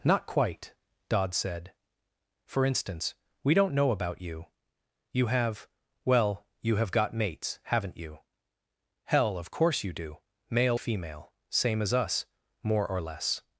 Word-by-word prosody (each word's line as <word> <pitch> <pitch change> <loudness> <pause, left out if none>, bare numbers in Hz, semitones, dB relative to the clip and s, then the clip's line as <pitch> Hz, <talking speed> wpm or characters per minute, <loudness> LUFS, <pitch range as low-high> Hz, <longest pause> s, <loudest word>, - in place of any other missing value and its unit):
"Not - - +4
quite," - - -1 0.4
Dodd 95 -1 +1
said. 90 -1 -2 0.7
"For 135 0 +1
instance, 100 -10 -1 0.3
we 145 - +6
don't 195 -4 +4
know 140 -1 +4
about 90 -5 -3
you. 85 -2 -8 0.6
You 125 -1 +2
have 115 -3 0 0.4
well, 115 -6 +3 0.2
you 115 -2 +2
have 110 -3 0
got 110 - +2
mates, 105 -7 -2
haven't 105 -6 -1
you? 80 -2 -10 0.9
Hell, 105 -4 +3
of 85 -1 -9
course 165 -4 +2
you 95 -3 -4
do. 80 -3 -8 0.3
Male 120 0 +4
female. 85 -11 -4 0.2
Same 110 -3 +2
as 105 +3 +1
us. 120 -8 +2 0.4
More 110 -2 +2
or 95 -2 -2
less." 80 -1 -2
105 Hz, 145 wpm, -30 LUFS, 90-120 Hz, 0.9 s, we